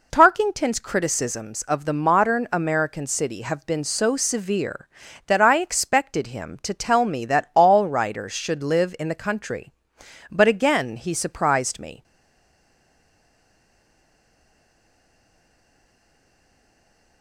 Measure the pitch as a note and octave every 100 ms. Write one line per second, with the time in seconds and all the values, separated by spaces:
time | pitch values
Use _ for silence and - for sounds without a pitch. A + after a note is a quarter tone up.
0 | _ - E4+ F#4 G#4 - C4 A3+ - G3
1 | E3+ - B2 A2+ A2 G#2+ - D3 D3 D3
2 | D#3 F3+ G#3+ A#3 A#3+ F3 D#3+ D#3 D#3 -
3 | C#3+ - C#3 G#2+ B2 D3 - D#3 D3 -
4 | A3 C4+ - A#3 F#3 G3+ C3 - - -
5 | - - - G3 G#3+ D4 F4+ - - C4
6 | - E3 A#2 A#2+ E2 E2+ - F#3+ - A#3
7 | A#3+ C#3 A#2 C#3 - - F3 G#3 F#3+ C3+
8 | G#2+ G#2+ G2 - - D#3 C#3 E3 F3+ -
9 | D#3 E3 G3+ G#3+ - G2 - _ _ _
10 | - - - F3 A3 G3 C4+ C4+ B2+ A2+
11 | F3 E3 F3 - D#3 C3+ B2+ - D#2 -
12 | _ _ _ _ _ _ _ _ _ _
13 | _ _ _ _ _ _ _ _ _ _
14 | _ _ _ _ _ _ _ _ _ _
15 | _ _ _ _ _ _ _ _ _ _
16 | _ _ _ _ _ _ _ _ _ _
17 | _ _